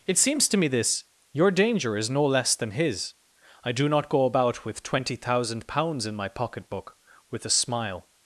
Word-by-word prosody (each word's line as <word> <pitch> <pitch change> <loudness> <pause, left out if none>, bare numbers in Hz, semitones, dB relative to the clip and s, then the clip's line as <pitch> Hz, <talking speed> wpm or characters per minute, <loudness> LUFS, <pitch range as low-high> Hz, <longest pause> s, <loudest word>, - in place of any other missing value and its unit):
It 190 - 0
seems 275 +3 +6
to 220 - +2
me 175 -5 +3
this 125 -6 +1 0.3
your 175 +8 +4
danger 195 - +1
is 110 +1 -2
no 140 +3 +1
less 130 -3 +3
than 120 -3 -6
his." 130 - -2 0.5
"I 120 - -2
do 140 +4 0
not 150 0 0
go 140 -4 +3
about 125 -2 0
with 110 -1 -9
twenty 130 -3 -2
thousand 120 -2 -3
pounds 145 -5 -2
in 110 0 -7
my 100 -1 -5
pocket - - -8
book," - - -11 0.3
with - - -10
a - - -7
smile. 100 -7 +1
130 Hz, 205 wpm, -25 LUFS, 115-150 Hz, 0.5 s, seems